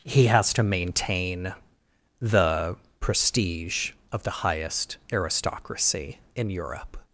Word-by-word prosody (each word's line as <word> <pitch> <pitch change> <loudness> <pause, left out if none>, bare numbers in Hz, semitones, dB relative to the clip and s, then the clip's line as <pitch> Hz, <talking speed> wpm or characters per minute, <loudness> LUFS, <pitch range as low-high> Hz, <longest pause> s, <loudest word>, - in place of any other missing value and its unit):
He 135 -2 +6
has 115 -3 +6
to 120 - +3
maintain 90 -1 -1 0.7
the 100 -8 +2 0.2
prestige 85 -7 +1 0.2
of - - -6
the - - -2
highest 80 +1 -2 0.2
aristocracy - - 0 0.2
in 115 -5 -3
Europe." 90 -2 -9
95 Hz, 100 wpm, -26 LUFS, 85-110 Hz, 0.7 s, He